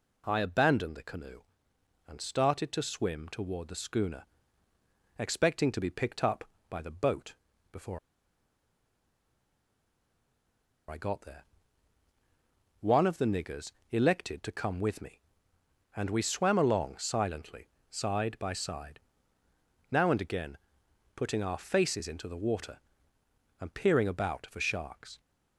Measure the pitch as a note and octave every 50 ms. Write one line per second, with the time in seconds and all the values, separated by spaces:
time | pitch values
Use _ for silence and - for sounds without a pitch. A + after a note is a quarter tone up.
0 | _ _ _ _ - G#2+ G#2 G#2+ G#2 F#2 F2 B2+ C3+ D#3+ D3 G#2+ F2+ D#2+ D#2+ -
1 | - - - F2 C#2+ C2 B1 A#1 _ _ _ _ _ _ _ _ _ _ _ _
2 | _ - D#2 - - - - C3 C3+ C#3 C#3+ - D#3 C#3+ - - - - - -
3 | A2+ F#2 E2 D2+ D#2 D#2+ - - G2 F#2 F#2+ F2 E2+ E2 F2+ - - - - A#2
4 | G#2 F2+ D#2 C2+ - _ _ _ _ _ _ _ _ _ _ _ _ _ _ _
5 | _ _ _ - A#2+ - - - D#3+ E3 D#3+ - D3+ C3+ - G#2+ F#2+ F2 - -
6 | C3 A#2+ - - - A2 - - - - _ _ _ _ - E2+ D#2 D#2+ D#2 F2
7 | - C#3 F#2 - - - - _ _ _ _ _ _ _ - F#2+ - - F#2 F2
8 | _ _ _ _ _ _ _ _ _ _ _ _ _ _ _ _ _ _ _ _
9 | _ _ _ _ _ _ _ _ _ _ _ _ _ _ _ _ _ _ _ _
10 | _ _ _ _ _ _ _ _ _ _ _ _ _ _ _ _ _ - D2+ D#2
11 | - G2+ G2+ - - - C#2 - - _ _ _ _ _ _ _ _ _ _ _
12 | _ _ _ _ _ _ _ _ _ _ _ _ _ _ _ _ - G#2 A#2 C#3
13 | F3 F#3 E3 - C3+ A2+ G2 F2+ D#2+ - D2 C#2+ - - _ _ _ _ - A2+
14 | B2 D#3+ F#3 - - - D2+ - - - - - - G#2 F#2 F2+ G2+ G#2+ - -
15 | - - - _ _ _ _ _ _ _ _ _ _ _ _ _ _ _ - G#2+
16 | G2+ F#2+ G2+ A2+ A2 - - - F3+ F#3+ G#3 G3 D#3 B2 A2+ G2 D2 C2 C2 -
17 | - - - A2+ G#2 F#2 D#2+ D#2 D#2+ - - A#1 - _ _ _ _ _ - -
18 | - G#2 G2 G#2 G#2+ A2+ A2 _ G#2 F#2+ F#2 - - - F2 D2 D2 D2+ D#2 -
19 | _ _ _ _ _ _ _ _ _ _ _ _ _ _ _ _ _ _ C3 D3
20 | F3+ F3+ D3 G2 G2+ - - F#2 D#2+ D2 C#2 - _ _ _ _ _ _ _ _
21 | _ _ _ - B2+ - - G#2+ G2+ F#2 F2+ - - - - F#3+ F#3 - - G2+
22 | D#2+ F2 D#2+ E2 - F2 F2 E2+ G2+ A#2 A2+ G2+ - - C#2 - _ _ _ _
23 | _ _ _ _ _ _ _ _ _ _ _ _ F#2+ F2 _ - - G3 E3+ C3
24 | G#2+ G2 F2+ - G2+ F2+ D2 B1+ - - - - - - - F2 D2+ C2+ B1 _
25 | - - - - _ _ _ _ _ _ _